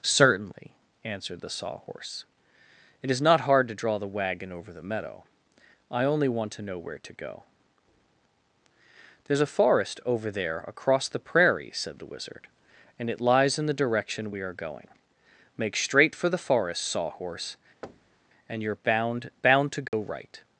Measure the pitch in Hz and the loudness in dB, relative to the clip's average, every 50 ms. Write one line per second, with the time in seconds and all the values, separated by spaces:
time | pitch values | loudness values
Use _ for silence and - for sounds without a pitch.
0 | - - - - 143 131 104 92 107 95 - - - - _ _ _ _ _ _ | -2 0 6 6 6 6 6 2 -2 -10 -14 -18 -20 -20 _ _ _ _ _ _
1 | - 110 104 98 - - 90 82 - - - - 95 90 - - - - - - | -8 -8 -8 -8 -8 -10 -10 -10 -10 -10 -8 -8 -8 -8 -8 -10 -12 -14 -14 -14
2 | - - - - - _ _ _ _ _ _ _ _ _ - - - _ _ _ | -12 -12 -12 -14 -14 _ _ _ _ _ _ _ _ _ -20 -20 -20 _ _ _
3 | - 131 131 123 143 160 170 156 - 139 139 135 127 113 107 95 - 113 107 101 | -2 -2 0 4 6 6 6 6 6 6 6 6 6 2 -4 -2 0 0 0 0
4 | 101 98 98 104 98 95 90 87 95 92 90 87 82 - 85 82 78 95 110 107 | -2 -4 -2 -2 -2 -2 -2 -4 -8 -10 -10 -10 -12 -12 -14 -12 -6 -6 -4 -4
5 | 80 62 50 50 - _ _ _ _ _ _ _ _ _ _ _ _ _ - 123 | -6 -8 -12 -14 -20 _ _ _ _ _ _ _ _ _ _ _ _ _ -2 0
6 | 131 139 151 156 143 131 117 113 110 107 - - 104 101 92 87 82 82 78 73 | 2 2 2 2 2 2 2 0 -4 -4 -6 -8 -8 -8 -8 -8 -8 -10 -10 -12
7 | - - 78 - 78 65 50 50 - _ _ _ _ _ _ _ _ _ _ _ | -14 -18 -14 -12 -10 -10 -10 -12 -18 _ _ _ _ _ _ _ _ _ _ _
8 | _ _ _ _ _ _ _ _ _ _ _ _ _ _ _ _ _ _ _ - | _ _ _ _ _ _ _ _ _ _ _ _ _ _ _ _ _ _ _ -20
9 | - - - _ _ - 143 139 147 - - - 208 247 196 117 98 - - - | -20 -20 -20 _ _ 0 2 2 2 0 4 4 4 6 6 4 2 -2 -6 -6
10 | - 123 123 110 110 110 98 104 90 82 80 85 - 98 - - - 135 131 135 | -2 -2 -2 -2 -2 -4 -4 -2 -4 -2 -4 -6 -8 -12 -14 -4 2 2 2 2
11 | - - - - _ - - 165 180 165 104 78 67 58 - - - 82 73 - | 2 -4 -8 -8 _ 0 2 4 4 4 2 0 -6 -10 -10 -8 -8 -8 -10 -12
12 | - - - - - - - - - - _ _ _ _ _ - - _ _ - | -14 -14 -12 -12 -12 -14 -14 -18 -20 -20 _ _ _ _ _ -20 -20 _ _ -8
13 | 120 117 107 - 120 120 123 131 139 139 - - 151 151 143 139 139 123 113 107 | -6 -6 -4 0 4 4 6 6 4 4 2 0 -2 -2 -2 0 0 0 0 -2
14 | 101 - - - 110 107 104 98 95 92 87 - 85 78 73 60 - _ - _ | -2 -4 -8 -8 -6 -6 -6 -6 -6 -8 -8 -8 -8 -8 -10 -10 -16 _ -20 _
15 | _ _ _ _ _ _ _ _ _ _ _ - 113 104 - - - - - 139 | _ _ _ _ _ _ _ _ _ _ _ -4 -4 -2 -2 -4 -4 2 6 6
16 | 156 156 - - - 175 175 170 - - 135 117 98 87 85 - - - - 101 | 6 6 2 -2 -2 0 0 -2 0 2 2 2 2 -2 -4 -6 -6 -4 -2 -2
17 | 85 78 - - 90 90 85 87 - - - _ _ _ _ _ - - - _ | -4 -4 -6 -8 -8 -8 -8 -8 -10 -12 -12 _ _ _ _ _ -18 -18 -18 _
18 | _ _ _ _ _ _ _ _ _ - 117 110 107 107 104 - _ 117 110 110 | _ _ _ _ _ _ _ _ _ -10 -8 -4 -4 -4 -4 0 _ 2 2 4
19 | 113 117 117 120 120 - _ _ - 127 131 139 143 143 - - 135 - - 110 | 2 0 -2 -4 -6 -10 _ _ 6 6 6 6 4 2 -4 -6 -6 -2 -4 -4
20 | 104 - 80 65 - _ - - _ _ _ | -2 -4 -8 -10 -10 _ -20 -20 _ _ _